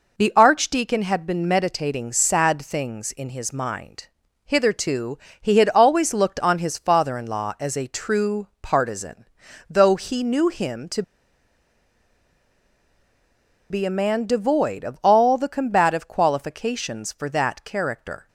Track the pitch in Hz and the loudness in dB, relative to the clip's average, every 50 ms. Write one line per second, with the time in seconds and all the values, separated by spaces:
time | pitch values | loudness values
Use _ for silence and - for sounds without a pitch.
0 | _ _ _ - 208 208 - 208 220 254 302 294 - - - 254 240 - 240 220 | _ _ _ -2 -2 2 6 6 6 6 6 2 -2 -4 -2 -4 -2 -2 -2 -2
1 | 208 185 196 175 165 165 180 175 170 175 180 190 185 175 - - 156 147 139 131 | 0 -2 -2 -4 -2 -4 -4 -2 0 2 2 2 0 -2 -4 -4 -4 -4 -4 -4
2 | 117 120 117 - - - 190 165 160 160 156 147 143 - - 151 135 123 113 107 | -8 -4 -2 -2 0 2 2 2 2 2 0 -2 -6 -8 -6 -6 -6 -6 -8 -8
3 | 107 - - - 135 127 127 131 117 - 135 135 131 123 107 92 - - - - | -10 -12 -10 -10 -10 -10 -8 -8 -10 -8 -6 -6 -6 -6 -6 -8 -12 -16 -20 -20
4 | - _ _ _ _ _ _ _ _ - 285 294 247 220 196 - - 170 139 123 | -20 _ _ _ _ _ _ _ _ -2 0 2 2 2 0 0 -2 -2 -2 -2
5 | 117 117 143 _ - - - _ - 220 208 220 214 185 - 202 226 262 302 339 | -4 -6 -8 _ -16 -20 -20 _ 0 2 4 4 4 6 6 6 6 6 6 2
6 | 320 - - 208 196 185 _ - - 175 175 170 175 160 - - _ 175 170 170 | -2 0 0 0 0 0 _ -2 0 0 0 0 -2 -6 -6 -4 _ 2 2 2
7 | 156 139 123 123 117 113 110 107 107 104 - _ 143 143 135 143 135 127 _ - | 2 0 -4 -8 -6 -6 -4 -4 -4 -6 -6 _ -6 -6 -4 -6 -6 -8 _ -12
8 | - - 214 208 208 208 208 208 202 _ _ _ - - - 139 127 113 107 95 | -4 -2 0 0 0 -2 -2 -4 -8 _ _ _ -4 0 0 0 0 0 -6 -10
9 | 98 82 - - - _ _ _ - - - - - _ 156 202 196 196 190 185 | -12 -14 -14 -18 -20 _ _ _ -20 -20 -20 -20 -20 _ 4 6 6 6 6 2
10 | - - 254 247 247 240 240 277 330 349 - - 202 131 117 113 131 175 - 220 | -2 -8 -6 -4 -2 -2 0 2 0 0 0 -2 -6 -6 -6 -10 -10 -8 -6 -8
11 | 190 _ _ _ _ _ _ _ _ _ _ _ _ _ _ _ _ _ _ _ | -8 _ _ _ _ _ _ _ _ _ _ _ _ _ _ _ _ _ _ _
12 | _ _ _ _ _ _ _ _ _ _ _ _ _ _ _ _ _ _ _ _ | _ _ _ _ _ _ _ _ _ _ _ _ _ _ _ _ _ _ _ _
13 | _ _ _ _ _ _ _ _ _ _ _ _ _ _ 196 202 196 185 185 196 | _ _ _ _ _ _ _ _ _ _ _ _ _ _ -6 -4 -2 -2 -2 -2
14 | 196 208 214 226 233 202 247 226 196 254 302 302 208 120 98 - - 104 131 _ | -2 0 -2 -2 -2 -2 -2 0 0 0 2 2 0 -2 -4 -6 -10 -10 -10 _
15 | - 196 208 220 233 247 262 254 269 277 - 285 269 240 202 190 170 165 160 165 | 4 6 6 6 6 4 2 0 -2 -6 -4 -6 -4 0 2 4 4 4 2 -2
16 | - _ - - 175 156 139 143 - 156 - - - 226 247 233 - - 117 110 | -8 _ -2 2 2 2 2 0 -6 -10 -12 -6 -6 -6 -6 -6 -8 -8 -8 -8
17 | 110 - - _ 147 143 143 156 135 123 - - _ - - 202 180 139 117 _ | -10 -12 -10 _ -10 -4 -2 0 0 0 -2 -6 _ -8 -6 -4 -4 -4 -4 _
18 | _ 95 71 - - _ | _ -14 -14 -14 -14 _